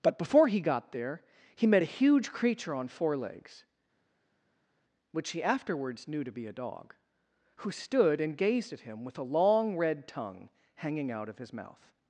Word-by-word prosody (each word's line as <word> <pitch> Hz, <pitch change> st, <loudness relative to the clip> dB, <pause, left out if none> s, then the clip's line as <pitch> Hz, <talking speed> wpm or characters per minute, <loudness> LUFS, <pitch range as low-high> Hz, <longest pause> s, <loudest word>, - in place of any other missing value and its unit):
But -, -, +3 dB
before 305 Hz, +3 st, +7 dB
he 210 Hz, -2 st, +1 dB
got 160 Hz, -9 st, -2 dB
there 135 Hz, +7 st, -7 dB, 0.3 s
he 230 Hz, -, +3 dB
met 200 Hz, -5 st, +7 dB
a 160 Hz, -, -3 dB
huge 275 Hz, -2 st, +5 dB
creature 230 Hz, -10 st, -1 dB
on 130 Hz, -1 st, -5 dB
four 150 Hz, +3 st, -2 dB
legs, 125 Hz, -, -11 dB, 1.5 s
which 160 Hz, 0 st, -5 dB
he 165 Hz, -2 st, -6 dB
afterwards 155 Hz, -, -2 dB
knew 150 Hz, -1 st, -4 dB
to 125 Hz, -, -10 dB
be 120 Hz, -2 st, -10 dB
a 105 Hz, -, -12 dB
dog, -, -, -11 dB, 0.6 s
who 205 Hz, -, -6 dB
stood 155 Hz, -, +2 dB
and 155 Hz, -1 st, -3 dB
gazed 225 Hz, +3 st, +1 dB
at -, -, -12 dB
him 110 Hz, -1 st, -13 dB
with 125 Hz, -1 st, -12 dB
a 135 Hz, -, -5 dB
long 200 Hz, -, +3 dB
red 155 Hz, -4 st, -1 dB
tongue -, -, -10 dB, 0.3 s
hanging 150 Hz, -4 st, -5 dB
out 110 Hz, -1 st, -7 dB
of 110 Hz, -, -13 dB
his -, -, -14 dB
mouth. -, -, -15 dB
155 Hz, 185 wpm, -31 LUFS, 130-210 Hz, 1.5 s, before